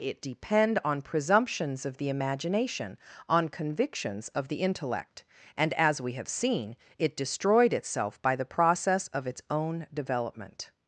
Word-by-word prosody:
It - - -6
depend 215 - +2
on 145 -1 0
presumptions 155 - +1
of 135 -1 -5
the 140 -1 -3
imagination, 140 - -2 0.3
on 165 0 +4
convictions 150 - -3
of 140 -2 -4
the 150 +5 -5
intellect; 165 -10 -3 0.3
and 155 +2 +2
as 155 -3 +4
we 125 0 -4
have 130 - -9
seen, 125 - -1 0.2
it 155 -2 0
destroyed 200 - +4
itself 105 - -3
by 130 0 +3
the 130 - -3
process 175 +6 +3
of 135 -1 -5
its 125 - -7
own 160 +2 -2
development. 130 -5 -5
150 Hz, 150 wpm, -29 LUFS, 135-180 Hz, 0.3 s, on